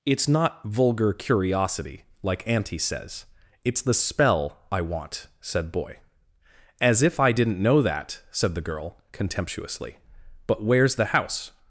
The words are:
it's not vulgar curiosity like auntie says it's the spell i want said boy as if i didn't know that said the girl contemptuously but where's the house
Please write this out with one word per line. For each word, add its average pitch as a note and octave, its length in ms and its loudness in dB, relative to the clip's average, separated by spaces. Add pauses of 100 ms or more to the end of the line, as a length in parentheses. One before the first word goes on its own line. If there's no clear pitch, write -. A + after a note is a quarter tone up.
it's C3+ 220 0
not D#3 360 0
vulgar A2 500 2
curiosity F#2 920 -2 (180)
like F#2 240 -2
auntie A2+ 320 -2
says - 460 -8 (380)
it's - 200 -2
the B2 100 2
spell F#2 640 2 (140)
i F#2+ 100 0
want E2 460 -8 (140)
said E2 300 -4
boy - 280 -6 (800)
as B2 240 4
if - 160 2
i C3+ 120 4
didn't A2+ 300 2
know C3 220 6
that D2+ 380 -4 (100)
said F2+ 240 -2
the E2+ 60 -4
girl D#2 360 -8 (140)
contemptuously - 880 -6 (500)
but - 160 0
where's B2+ 320 4
the A2 100 0
house - 460 -4 (180)